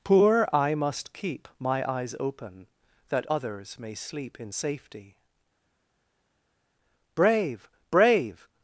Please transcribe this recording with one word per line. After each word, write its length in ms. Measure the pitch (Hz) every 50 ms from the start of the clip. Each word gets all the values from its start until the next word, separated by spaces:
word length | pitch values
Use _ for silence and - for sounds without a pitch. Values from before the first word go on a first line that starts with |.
| _
Poor 440 | - 196 196 202 214 220 233 214 -
I 220 | - 147 139 147 156
must 400 | 151 147 143 135 - - - -
keep 340 | - - 185 135 - _ - _ _
my 280 | 127 127 131 135 131 131
eyes 260 | 131 127 127 120 - -
open, 480 | 135 135 135 - 123 101 90 95 92 _ _ _ _ _ _ _ _ _
that 180 | 147 131 -
others 520 | - 151 151 127 113 104 101 98 - - -
may 160 | 117 110 107
sleep 440 | - - - - 147 135 - - -
in 140 | 120 104
safety. 680 | 98 - - 147 147 143 _ _ - 107 98 101 _ _ _ _ _ _ _ _ _ _ _ _ _ _ _ _ _ _ _ _ _ _ _ _ _ _ _ _ _ _ _ _ _ _ _ _ _ _ _ _ _
Brave! 540 | - 170 214 226 220 196 147 117 104 - _ _ _ _ _
Brave! 580 | - 175 214 240 233 190 131 107 87 _ - _ _ _